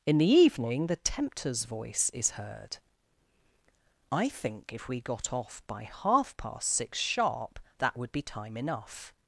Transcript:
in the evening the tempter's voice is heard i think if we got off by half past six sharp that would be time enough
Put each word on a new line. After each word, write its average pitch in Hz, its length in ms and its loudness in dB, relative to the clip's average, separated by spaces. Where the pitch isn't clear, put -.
in 151 100 6
the 156 120 6
evening 165 580 6
the 170 80 0
tempter's 143 680 -4
voice 113 460 -2
is 120 200 0
heard 104 480 -12
i 196 180 0
think - 440 -6
if - 140 -10
we 123 140 -4
got - 320 -2
off - 340 -6
by 110 220 -10
half 247 340 4
past - 360 -4
six - 240 0
sharp 120 640 0
that 127 200 0
would 120 140 -6
be 143 120 -2
time 110 340 -10
enough 123 580 -6